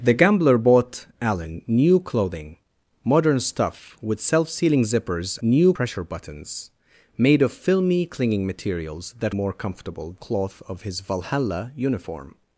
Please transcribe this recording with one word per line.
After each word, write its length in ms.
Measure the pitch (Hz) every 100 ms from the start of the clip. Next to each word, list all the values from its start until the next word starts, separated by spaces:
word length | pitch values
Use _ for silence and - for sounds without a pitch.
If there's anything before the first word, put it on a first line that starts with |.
The 100 | 123
gambler 440 | 120 180 208 156 120
bought 480 | 120 123 120 - - _
Alan 400 | 117 95 80 82 -
new 320 | 117 156 185
clothing, 580 | 185 117 95 82 76 80 _ _ _ _
modern 340 | 113 151 156 135
stuff 580 | - - 98 - - -
with 180 | 110 107
self 300 | - 160 160
sealing 320 | - 170 143
zippers 560 | 110 117 - 85 92 -
new 320 | 113 131 180
pressure 320 | 180 123 -
buttons, 680 | 85 82 - 76 76 - - _ _ _ _ -
made 240 | 123 147
of 100 | 135
filmy 540 | - - 190 185 180 170
clinging 400 | - 120 104 95
materials 680 | 92 104 87 78 80 - 117
that 160 | 110
more 220 | 101 98
comfortable 640 | - 101 92 - 82 80 92
cloth 420 | - 107 98 - -
of 140 | 92
his 160 | 101 92
Valhalla 720 | - 95 90 143 123 87 120
uniform. 600 | 147 131 104 - 80 69 _ _